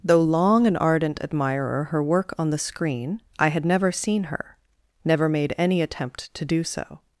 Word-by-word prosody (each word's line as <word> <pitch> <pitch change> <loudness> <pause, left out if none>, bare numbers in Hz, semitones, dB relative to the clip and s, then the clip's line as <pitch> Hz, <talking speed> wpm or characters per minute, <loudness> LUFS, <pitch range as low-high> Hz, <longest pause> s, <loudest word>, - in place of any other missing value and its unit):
Though 170 -3 +6
long 180 +9 +5
an 200 -7 +3
ardent 160 -2 +1
admirer 135 -1 -2
her 155 -2 +1
work 175 +6 0
on 160 -1 0
the 150 - -1
screen 150 - -4 0.2
I 155 - +4
had 165 +1 -2
never 185 +2 +3
seen 210 +1 -1
her, 165 - -9 0.5
never 160 -1 +3
made 150 -1 0
any 175 +1 +2
attempt 135 -4 -7
to 160 - -7
do 165 +2 0
so. 165 - -8
160 Hz, 185 wpm, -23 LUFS, 150-180 Hz, 0.5 s, Though